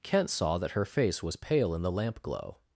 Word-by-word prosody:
Kent 195 -1 +3
saw 80 +2 +1
that 90 - -3
her 100 -1 +1
face - - +1
was 85 +2 -3
pale 150 - +2
in 80 - -4
the 90 +1 0
lamp 110 +4 -2
glow. - - -7
90 Hz, 240 wpm, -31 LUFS, 85-115 Hz, -, Kent